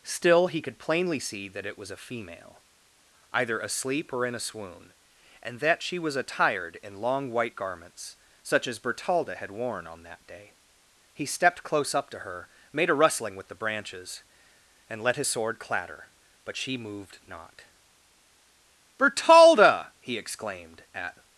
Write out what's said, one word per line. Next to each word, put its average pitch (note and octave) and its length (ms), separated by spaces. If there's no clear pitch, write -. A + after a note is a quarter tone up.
Still F3 440
he D#3+ 140
could C3+ 180
plainly E3+ 400
see G2 280
that F#2+ 180
it G2+ 120
was F#2+ 140
a F#2 60
female, - 640
either A2+ 280
asleep C3 520
or B2 140
in A#2+ 100
a A2+ 40
swoon, F#2 540
and A#2+ 160
that D#3+ 240
she F3+ 160
was D#3 160
attired G#2+ 680
in G2+ 180
long C3 300
white A#2 240
garments, F2+ 640
such - 240
as A2+ 120
Bertalda B2+ 560
had G2 160
worn G2+ 360
on E2 160
that E2+ 220
day. F#2 280
He D3 120
stepped - 380
close D3 300
up C#3+ 180
to G#2+ 80
her, F2+ 300
made - 160
a D#3+ 60
rustling B2+ 400
with F#2+ 120
the - 80
branches, G2+ 680
and A2 140
let A#2+ 140
his C#3+ 100
sword A2+ 340
clatter, F2+ 500
but G#2+ 100
she C3 220
moved G#2 500
not. E2 380
"Bertalda!" C#4 1040
he A#2+ 180
exclaimed, F2+ 680
at F2+ 240